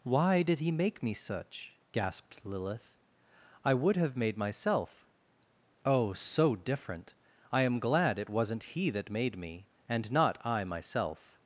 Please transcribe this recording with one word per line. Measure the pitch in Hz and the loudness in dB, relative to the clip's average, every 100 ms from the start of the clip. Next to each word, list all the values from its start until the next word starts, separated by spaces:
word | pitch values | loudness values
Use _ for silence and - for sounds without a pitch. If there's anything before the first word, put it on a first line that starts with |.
"Why | 131 131 175 180 | 2 4 4 4
did | 170 160 | 2 2
he | 165 | 0
make | 160 190 - | 0 -2 -2
me | 120 | -4
such?" | 101 - 95 - - - _ _ | -4 -6 -6 -8 -16 -16 _ _
gasped | 117 95 - _ - | -2 -2 -4 _ -16
Lilith. | 98 95 95 113 - _ _ _ _ - - - | -8 -6 -6 -8 -12 _ _ _ _ -20 -20 -4
"I | 139 | 0
would | 131 165 185 | 2 2 2
have | 160 127 | 0 2
made | 113 107 | 0 0
myself | 104 - 208 175 87 - _ _ _ _ _ _ _ _ | -4 -2 0 0 -2 -10 _ _ _ _ _ _ _ _
oh, | 135 131 107 | 2 2 2
so | 92 - - 160 | -2 -2 2 2
different! | 104 107 135 - 85 - _ _ _ _ | 2 -4 -6 -6 -10 -10 _ _ _ _
I | 127 | 2
am | 127 123 | 2 2
glad | 117 156 170 98 | 2 2 2 0
it | 104 | -2
wasn't | 107 107 113 | 0 0 -2
he | - 165 185 | -6 -2 -2
that | 101 98 | -2 -4
made | 104 127 95 | -2 -2 -4
me | 85 85 - _ - | -10 -12 -18 _ -4
and | 117 107 | -4 0
not | 139 147 - | 2 2 0
I | 117 113 | -2 -2
myself! | 92 85 - 123 85 80 - _ | -2 -6 -4 -2 -2 -6 -18 _